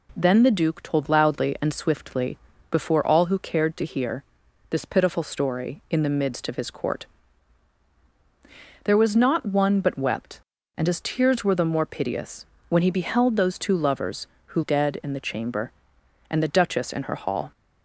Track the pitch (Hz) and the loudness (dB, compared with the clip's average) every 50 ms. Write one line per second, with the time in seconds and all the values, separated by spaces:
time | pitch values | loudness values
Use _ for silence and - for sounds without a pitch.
0 | _ _ - - 165 175 190 226 240 262 220 170 165 160 - - - - - 156 | _ _ -6 0 2 4 6 6 6 6 4 2 0 0 -2 -6 -8 -2 -2 -2
1 | 143 - 156 151 156 151 147 - 139 139 - - - 151 147 - - 160 151 - | 2 4 4 4 4 4 2 0 -2 -2 -2 -2 -2 -4 -4 -2 -2 -2 -2 -2
2 | - - - 131 127 - - _ - _ _ _ _ _ - 156 - - 160 156 | -4 -6 -4 -4 -4 -4 -6 _ -18 _ _ _ _ _ -4 -4 0 2 0 0
3 | - - 151 165 175 170 190 185 - - - 160 156 160 160 - - - - 135 | 4 4 4 4 4 2 0 -4 -4 -4 -2 0 0 0 -2 -4 -8 -6 -4 -4
4 | 123 113 113 139 _ _ _ _ _ _ _ _ _ _ - 156 - _ - 190 | -4 -4 -6 -8 _ _ _ _ _ _ _ _ _ _ -6 -6 -6 _ 0 2
5 | 180 180 - 170 151 - - - 143 135 123 127 127 - 143 - _ _ - 156 | 2 2 -2 -4 -6 -6 -4 -4 -2 -2 -2 -4 -6 -8 -10 -12 _ _ -2 -2
6 | 151 143 143 143 139 135 123 - - - 135 - 120 - - - - - - - | 0 0 0 0 -2 -2 -4 -6 -10 -8 -6 -6 -8 -8 -8 -6 -4 -4 -4 -6
7 | - _ _ _ _ _ _ _ _ _ _ _ _ _ _ _ _ _ _ _ | -8 _ _ _ _ _ _ _ _ _ _ _ _ _ _ _ _ _ _ _
8 | _ _ _ _ _ _ _ _ _ - - - - - - - _ - 208 214 | _ _ _ _ _ _ _ _ _ -20 -20 -20 -20 -20 -20 -6 _ 2 4 4
9 | 220 220 208 226 247 262 302 - - 208 190 196 196 196 202 196 175 180 - - | 4 4 4 4 4 4 2 0 -2 0 0 2 2 2 2 2 2 0 0 0
10 | 135 131 110 - - _ - - _ _ _ _ _ _ _ - 160 - - - | -2 -2 -2 -2 -6 _ -20 -20 _ _ _ _ _ _ _ -2 0 0 0 -2
11 | _ - - - 254 262 262 240 - 196 190 175 170 165 160 160 156 _ - - | _ -10 -2 0 2 2 2 2 0 0 2 2 0 0 0 0 -2 _ -4 -4
12 | 143 123 - - - - - - - _ _ _ _ _ 170 170 175 185 175 190 | -4 -4 -4 -6 -8 -10 -16 -20 -20 _ _ _ _ _ 0 2 2 2 0 -2
13 | 165 - - 240 247 254 226 208 185 185 180 - - - 190 170 151 143 135 - | -4 0 0 2 2 2 2 2 0 0 -2 -4 -2 0 0 2 2 0 0 0
14 | 95 92 98 - - _ _ _ _ - - 170 156 - 147 143 147 147 143 - | -4 -6 -6 -10 -14 _ _ _ _ -4 -2 -2 0 2 0 2 2 0 -2 -4
15 | - 143 139 139 - - - 110 113 120 113 104 117 - _ _ _ _ _ _ | -6 -6 -6 -6 -6 -8 -8 -6 -6 -4 -4 -4 -6 -6 _ _ _ _ _ _
16 | _ _ _ _ _ _ - 160 160 151 - 190 175 - - - 123 - - - | _ _ _ _ _ _ -2 -2 -2 2 2 2 2 2 0 -6 -4 -4 -8 -8
17 | 135 - - - - 95 98 90 - 143 _ _ _ _ _ _ | -6 -6 -8 -6 -4 -4 -4 -4 -6 -8 _ _ _ _ _ _